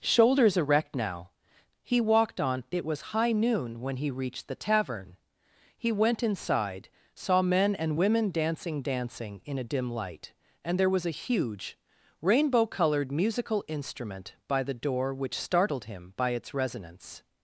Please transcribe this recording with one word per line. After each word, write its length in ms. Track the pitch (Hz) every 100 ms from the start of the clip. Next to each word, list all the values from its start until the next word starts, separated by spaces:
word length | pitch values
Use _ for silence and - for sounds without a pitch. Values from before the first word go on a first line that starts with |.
Shoulders 540 | - - 226 269 226 180
erect 380 | 143 147 -
now, 340 | 135 104 87 87 _ _ _ _ _
he 180 | - 247
walked 400 | 220 220 226 -
on... 220 | 139 127 -
It 120 | 175
was 280 | 156 151 -
high 180 | 220 240
noon 480 | 220 233 214 120 117
when 160 | 131 127
he 120 | 147
reached 380 | 127 127 - -
the 80 |
tavern. 600 | 131 - 214 202 107 90 87 _ _ _ _ _ _
He 140 | 233
went 320 | 208 220 233
inside, 640 | 220 202 - 131 101 95 - _ _
saw 300 | - - 185
men 320 | 185 180 202
and 240 | 202 160 156
women 320 | 196 226 214
dancing 500 | 160 156 160 175 151
dancing 600 | 135 127 120 - 110 101
in 140 | - 139
a 60 |
dim 260 | 120 135 123
light, 420 | 117 95 82 - _ _ _
and 160 | 165 180
there 100 | 190
was 140 | 185
a 140 | 170 151
huge, 600 | - 233 127 104 - - _ _ _ _
rainbow 420 | 175 247 302 240
colored 480 | 226 - 160 147 135
musical 500 | 143 208 220 - 214 -
instrument 680 | 151 135 - 113 95 95 - -
by 140 | 135
the 120 | 131
door 380 | 120 147 127 131
which 260 | 135 131 -
startled 460 | - 175 190 135
him 300 | 110 95 90 -
by 140 | 127
its 240 | 120 -
resonance. 680 | 135 127 113 87 87 - - _ _